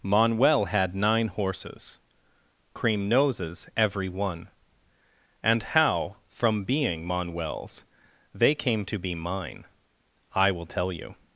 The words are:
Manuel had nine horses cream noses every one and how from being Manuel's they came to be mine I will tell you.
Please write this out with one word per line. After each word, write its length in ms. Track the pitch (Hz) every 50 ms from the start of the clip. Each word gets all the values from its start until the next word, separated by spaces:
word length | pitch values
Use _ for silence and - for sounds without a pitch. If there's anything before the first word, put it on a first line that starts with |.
| -
Manuel 600 | 98 101 107 113 113 113 110 127 151 156 120 101
had 300 | 87 101 101 95 90 90
nine 320 | 98 101 107 110 113 113
horses 720 | 104 - - 101 95 95 - - - - - - - - _ _ _ _ _ _ _ _ _ _ _ _ _ _ _ _
cream 360 | - - 113 107 104 98 101
noses 600 | 113 131 143 143 120 - 90 80 80 - - - _
every 340 | - 110 101 - 101 95 92
one 400 | 87 95 101 95 85 80 92 - _ _ _ _ _ _ _ _ _ _ _ _ _ _ _ _ _ _ -
and 200 | 110 113 113 -
how 520 | - - 160 160 127 95 85 78 90 - _ _
from 360 | _ _ - - 113 107 104 95
being 420 | 101 131 156 143 120 82 80 82
Manuel's 800 | 87 90 90 90 87 85 85 82 78 62 50 - - - - - _ _ _ _ _ _ _ _ _ -
they 220 | 98 104 135 151
came 300 | - - 135 113 107 101
to 120 | - 110
be 160 | 98 87 92 87
mine 520 | 82 82 87 92 98 87 65 50 50 - - _ _ _ _ _ _ _ _ _ _ _ _ -
I 180 | 95 98 98
will 140 | 95 85 82
tell 260 | 82 - 92 90 92
you. 240 | 90 80 67 55 - _ _ _ _